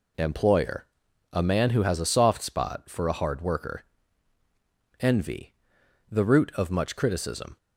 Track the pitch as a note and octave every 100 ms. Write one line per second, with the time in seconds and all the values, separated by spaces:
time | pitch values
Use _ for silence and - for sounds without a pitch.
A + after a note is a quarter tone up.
0 | _ - D#2+ D2+ G#2 F#2+ C2+ - _ _
1 | _ _ _ F2+ F2 G2+ A#2+ A#2 F#2+ F2
2 | E2 B2 A#2 - - - - - - -
3 | E2 E2 D#2 C#2 F2 E2 - - _ _
4 | _ _ _ _ _ _ _ _ _ _
5 | B2+ A#2+ D2+ A1 - _ _ _ _ _
6 | _ G#2+ G2+ C#3+ - - F2+ F2+ D2 -
7 | B2+ F2 - A#1 - - _